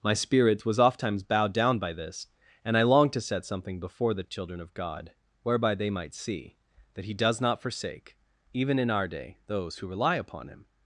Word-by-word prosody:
My 105 - +3
spirit 110 0 +4
was 110 +1 0
ofttimes 120 -5 +4
bowed 105 0 +2
down 115 +2 +4
by 85 -5 -4
this, - - -10 0.4
and 115 0 +2
I 115 - +7
longed 140 +4 +7
to 125 - -2
set 110 - -4
something 95 -2 -7
before 100 +6 -1
the 95 -2 -6
children 90 -1 -9
of 85 +1 -14
God, - - -8 0.3
whereby 120 -3 +2
they 105 +1 -2
might 95 -4 -6
see, - - -8 0.4
that - - -10
He 105 - -6
does 110 +2 +2
not 120 -3 +1
forsake, - - -8 0.4
even 130 +1 +1
in 125 -2 +1
our 100 -4 +1
day, 90 +3 -11
those 95 -6 -5
who 95 - -9
rely 95 +1 +1
upon - - -8
Him. - - -20
105 Hz, 205 wpm, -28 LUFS, 95-120 Hz, 0.4 s, I